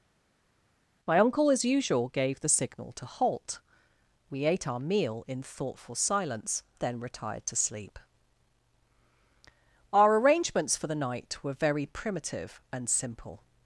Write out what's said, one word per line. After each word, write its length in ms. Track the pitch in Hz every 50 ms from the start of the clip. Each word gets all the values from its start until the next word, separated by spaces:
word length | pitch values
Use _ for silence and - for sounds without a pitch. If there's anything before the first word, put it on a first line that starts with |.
| _ _ _ _ _ _ _ _ _ _ _ _ _ _ _ _ _ _ _ _ _
My 140 | - 214 220
uncle, 300 | 214 254 - 294 302 294
as 160 | 269 233 -
usual, 440 | 240 262 277 254 - 147 123 120 131
gave 320 | - 139 131 135 135 -
the 80 | - 151
signal 440 | - - 135 - - - 113 113
to 120 | - - 131
halt. 540 | 123 - - 254 226 135 - _ - - - _ _ _ _ _ _ _ _ _ _ _ _ _ _
We 160 | 143 135 143
ate 220 | 156 180 185 -
our 120 | 156 123 123
meal 460 | 135 160 196 214 170 117 110 117 -
in 140 | - 131 127
thoughtful 540 | 131 - - - 143 127 - - - - 120
silence, 680 | - - - 202 202 190 147 117 110 - - - - _ _ _ _
then 200 | - 127 123 117
retired 460 | 117 120 - - 127 107 107 110 _
to 100 | - 117
sleep. 420 | - - - - 107 101 90 _ - - _ _ _ _ _ _ _ _ _ _ _ _ _ _ _ _ _ _ _ _ _ _ _ _ _ _ _ - - _ _ _ _ _ _ _ _
Our 240 | - 202 208 208 214
arrangements 600 | 220 240 277 302 339 339 - - 190 160 - -
for 100 | - -
the 80 | 147 156
night 440 | 151 143 123 123 120 - _ - -
were 120 | - 143 135
very 320 | - 165 151 147 151 143
primitive 760 | - _ - - 226 196 160 - - - 98 82 - - - _ _
and 160 | - 127 123 113
simple. 580 | - - - 123 117 - - 110 82 - _ _ _ _ _